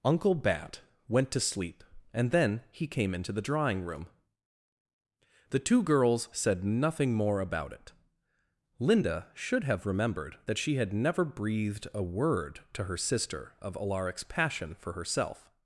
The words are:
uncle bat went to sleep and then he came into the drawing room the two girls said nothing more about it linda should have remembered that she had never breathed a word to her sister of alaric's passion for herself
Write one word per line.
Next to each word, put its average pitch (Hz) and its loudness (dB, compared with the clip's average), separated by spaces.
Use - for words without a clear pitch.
uncle 170 4
bat 87 -2
went 131 2
to 135 0
sleep 90 -4
and 120 2
then 120 4
he - -4
came 104 0
into 90 -4
the 101 -2
drawing 127 0
room 85 -8
the 135 2
two 233 4
girls 127 4
said 95 0
nothing 127 2
more 104 2
about 85 -4
it - -20
linda 123 2
should 247 -2
have 107 0
remembered 95 -2
that 110 0
she 151 -2
had 113 0
never 139 0
breathed 107 -4
a 107 -4
word 90 -2
to 98 -4
her 92 -4
sister - -4
of 95 -8
alaric's 95 -2
passion 139 -4
for - -10
herself - -4